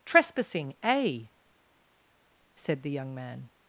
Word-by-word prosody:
"Trespassing, 230 - +4
eh?" 225 - +2 1.3
said 150 -4 -2
the 145 - -4
young 135 -2 -5
man. 125 -1 -11
145 Hz, 100 wpm, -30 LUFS, -, 1.3 s, Trespassing